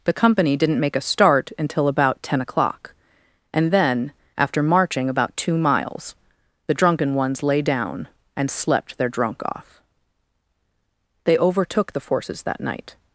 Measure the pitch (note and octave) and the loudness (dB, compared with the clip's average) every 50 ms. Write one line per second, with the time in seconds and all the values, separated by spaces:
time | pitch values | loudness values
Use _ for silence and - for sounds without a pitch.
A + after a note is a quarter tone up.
0 | _ - E3 - - A3+ A3 G3+ F3 D3 C#3 C#3+ D#3+ D#3 D#3 B2 C#3 C#3+ - C3+ | _ -4 0 2 2 4 4 4 2 2 2 2 2 2 2 0 0 0 -2 -4
1 | - - - - G#3 F3 C#3+ C3 B2+ - - - D#3 C#3 - D#3+ C#3+ C#3+ C3+ D3+ | -4 -4 2 4 6 6 6 4 0 -2 -6 -6 -6 -2 -2 0 0 0 2 2
2 | C#3+ C3 - _ - - D3 C3 B2+ - - E3 C3+ - - - - - _ _ | 2 2 0 _ -4 -2 -2 -2 -2 -2 0 0 0 0 -2 -8 -16 -20 _ _
3 | _ _ _ _ _ _ _ _ _ _ - D#3 E3 E3 F#3 G3 E3+ C3+ B2 A#2+ | _ _ _ _ _ _ _ _ _ _ -2 0 0 2 4 4 4 2 0 -2
4 | A#2+ C#3+ - _ _ _ _ - C#3+ - - D#3 D3 D#3 E3+ F#3 F#3 E3 - C3+ | -4 -6 -10 _ _ _ _ -2 -2 0 0 0 2 4 4 2 2 2 -2 -2
5 | B2+ C3 C3 C3 A#2+ - _ - - - E3 E3 D#3+ D3 C3+ F#2 C2 - - - | -2 -2 0 -2 -2 -2 _ -6 -2 -2 0 2 2 2 2 0 -2 -4 -10 -12
6 | - - - _ _ _ _ _ _ _ _ _ _ - D3 - F#3 F3 E3+ D3+ | -16 -16 -20 _ _ _ _ _ _ _ _ _ _ -4 0 2 2 2 2 2
7 | D3+ C#3 C#3 C3+ C3 C3 C3+ - D3 C#3+ C#3+ D3 C#3+ D3 C#3 B2 A2+ F2 C2+ F#2+ | 0 0 0 0 0 -2 -2 -2 0 0 0 0 0 0 -2 -2 -4 -4 -6 -10
8 | A#2+ - _ _ _ _ _ - C#3 C3+ - - - E3+ C#3 - - - - - | -12 -14 _ _ _ _ _ -4 -4 -4 -4 -6 -2 0 0 0 -2 -6 -6 -4
9 | C3 B2 B2 A#2+ A#2+ A2 - - - - - - - _ _ _ _ _ _ _ | -4 -2 0 -2 -2 -2 -4 -6 -8 -8 -8 -10 -14 _ _ _ _ _ _ _
10 | _ _ _ _ _ _ _ _ _ _ _ _ _ _ _ _ _ _ _ _ | _ _ _ _ _ _ _ _ _ _ _ _ _ _ _ _ _ _ _ _
11 | _ _ _ _ _ - E3 - E3 F#3 F3+ G3 F3+ _ - G#3+ G3+ - _ C#3 | _ _ _ _ _ 2 2 4 2 2 2 0 -2 _ 0 -2 -2 -2 _ -10
12 | - - C3+ - - - - - - - - - - C3 - - - - - _ | -4 -2 -2 -2 -2 -6 -12 -8 -6 -8 -8 -6 -6 -8 -8 -8 -14 -20 -20 _
13 | _ _ | _ _